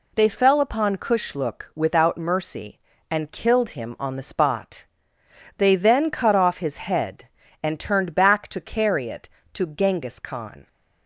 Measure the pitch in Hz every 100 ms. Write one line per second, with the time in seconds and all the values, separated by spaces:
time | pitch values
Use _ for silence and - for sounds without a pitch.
0 | _ - 214 - 254 294 277 220 208 190
1 | - 233 - 143 123 - - - 156 165
2 | 165 - 165 185 - 110 101 _ _ _
3 | _ 160 151 - 233 247 233 139 113 -
4 | 135 135 - - 143 117 - - - _
5 | _ _ _ - - - 196 190 208 254
6 | 311 - 233 202 180 - 165 - - 175
7 | 104 92 - _ _ _ 156 156 - 202
8 | 185 160 196 208 - 175 - 226 214 165
9 | 117 92 - _ _ - 170 151 196 185
10 | 123 - - 123 110 - 65 _ _ _